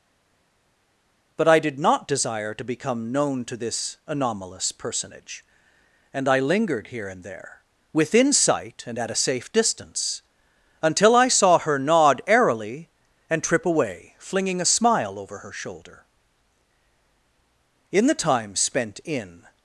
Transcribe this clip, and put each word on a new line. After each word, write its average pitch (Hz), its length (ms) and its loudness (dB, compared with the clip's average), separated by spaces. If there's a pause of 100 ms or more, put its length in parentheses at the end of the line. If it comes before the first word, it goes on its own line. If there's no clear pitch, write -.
(1400)
But 160 120 2
I 160 100 8
did 143 200 -2
not 226 300 0
desire 110 480 -4
to 123 100 -12
become 117 480 -6
known 135 320 -2
to 127 120 -10
this - 400 -6 (100)
anomalous 104 680 -6
personage, - 720 -12 (680)
and 135 140 -4
I 135 140 2
lingered 151 480 -2
here 110 180 -10
and 92 160 -14
there, - 380 -18 (320)
within 226 400 4
sight 104 520 0
and 117 140 -10
at 113 120 -6
a 110 40 -6
safe 127 380 -4
distance, - 720 -4 (600)
until 180 320 6
I 254 140 6
saw 175 300 6
her 147 200 0
nod 147 480 6
airily 151 640 0 (400)
and 160 140 -2
trip 165 220 0
away, 139 540 -2
flinging 185 420 -4
a 170 40 -4
smile 147 540 2
over 98 200 -12
her 101 140 -16
shoulder. 82 520 -14 (1900)
In 208 140 4
the 311 80 2
time 113 400 -2
spent 113 500 -4
in 104 420 -8 (180)